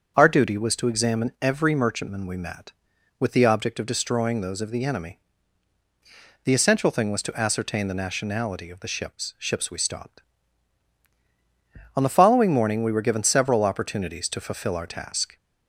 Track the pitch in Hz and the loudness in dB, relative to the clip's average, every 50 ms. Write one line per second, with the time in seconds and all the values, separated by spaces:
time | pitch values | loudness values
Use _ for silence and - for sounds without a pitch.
0 | _ _ _ 131 151 160 - 156 120 - 104 104 110 117 - - - 123 113 110 | _ _ _ 6 6 8 8 4 2 2 0 -2 -2 -2 -2 0 -2 -2 0 0
1 | 117 117 113 113 113 123 _ _ 131 135 135 143 160 156 151 143 123 113 - - | 0 0 0 0 -2 -4 _ _ -2 -2 0 0 0 0 2 2 0 0 0 -4
2 | - - 98 98 98 92 92 92 87 85 82 - - - _ _ _ _ _ _ | -10 -8 -8 -8 -8 -6 -6 -6 -8 -8 -10 -14 -18 -20 _ _ _ _ _ _
3 | _ _ _ _ 127 120 - 131 123 117 110 110 - 117 - - 107 117 120 - | _ _ _ _ -4 0 4 4 6 6 4 2 0 -6 -6 -6 -6 -6 -4 -6
4 | - - 123 117 113 117 117 113 92 92 98 98 110 107 117 120 127 143 135 95 | -4 -2 -2 -2 0 -2 -2 -2 -4 -6 -6 -8 -8 -6 -6 -4 -4 -4 -4 -6
5 | 82 82 87 _ _ _ _ _ _ _ _ _ _ _ _ _ _ _ _ _ | -8 -10 -14 _ _ _ _ _ _ _ _ _ _ _ _ _ _ _ _ _
6 | _ - - - - - _ _ _ 135 131 127 - - 220 214 - 165 - - | _ -20 -20 -20 -20 -20 _ _ _ 2 2 4 4 4 4 4 2 0 2 2
7 | 113 104 104 104 - - - - 113 107 - - 110 - - 107 101 98 92 95 | -2 0 -2 -4 -6 -6 -4 -2 -2 -2 -2 -2 -4 -4 -4 -2 -2 -2 -2 -4
8 | 95 92 - - 113 104 101 110 120 110 92 87 87 85 90 90 - - - - | -4 -4 -6 -6 -6 -4 -4 -4 -4 -4 -6 -8 -10 -14 -14 -12 -10 -10 -8 -8
9 | 95 90 _ - - - - _ - - 120 - - - 87 78 - - - - | -8 -10 _ -12 -12 -12 -12 _ -6 -4 -4 -4 -4 -8 -6 -4 -4 -4 -4 -6
10 | - - _ - _ _ _ _ _ _ _ _ _ _ _ _ _ _ _ _ | -12 -16 _ -20 _ _ _ _ _ _ _ _ _ _ _ _ _ _ _ _
11 | _ _ _ _ _ _ _ _ _ _ _ _ _ _ _ - - - _ 135 | _ _ _ _ _ _ _ _ _ _ _ _ _ _ _ -20 -20 -6 _ 0
12 | 135 135 - - 180 208 247 254 226 190 151 123 110 107 107 113 113 113 107 110 | 0 2 6 8 8 8 8 4 4 4 4 2 2 2 0 0 0 0 0 0
13 | 107 123 107 110 104 - - 139 127 135 123 110 104 98 95 - 110 - - 107 | 0 0 -2 0 0 2 2 2 4 4 2 2 2 2 0 -2 -6 -6 -4 -6
14 | 92 82 82 87 - - - 95 - - - - - 110 90 85 85 - - - | -6 -6 -8 -8 -8 -6 -8 -8 -8 -8 -10 -6 -4 -4 -4 -4 -6 -8 -10 -12
15 | - - - - - _ - _ _ _ _ _ _ | -12 -8 -6 -6 -6 _ -10 _ _ _ _ _ _